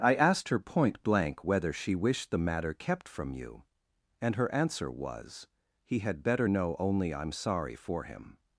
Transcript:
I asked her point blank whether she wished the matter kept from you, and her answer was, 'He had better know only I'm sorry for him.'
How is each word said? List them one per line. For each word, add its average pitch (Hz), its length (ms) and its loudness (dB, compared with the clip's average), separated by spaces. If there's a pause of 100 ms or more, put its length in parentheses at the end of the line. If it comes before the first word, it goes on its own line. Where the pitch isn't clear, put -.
I 123 140 6
asked 175 340 4
her 120 100 2
point - 440 0
blank 90 420 2
whether 87 260 2
she 95 240 -2
wished 110 360 0
the 95 60 0
matter 82 360 0
kept - 340 -6
from 71 260 -8
you, 58 300 -12 (560)
and 117 160 0
her 120 180 0
answer 139 380 -2
was, 60 560 -10 (380)
'He 123 140 -2
had 95 240 -4
better 120 260 2
know 92 320 2
only 95 340 2
I'm 76 180 -4
sorry 80 440 -4
for 82 280 -6
him.' 50 360 -16 (180)